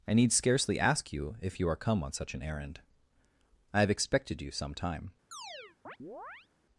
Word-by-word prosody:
I - - 0
need 115 +1 +6
scarcely 125 +1 +4
ask - - +2
you 75 +5 -7
if 95 0 -7
you 90 -2 +1
are 80 - 0
come 110 -3 -1
on 70 - -8
such - - -6
an - - -9
errand. 75 -1 -9 0.9
I 105 - +5
have 105 0 +5
expected 105 - 0
you 70 -1 -10
some 70 0 -6
time." 90 +5 -7
90 Hz, 170 wpm, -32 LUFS, 75-105 Hz, 0.9 s, need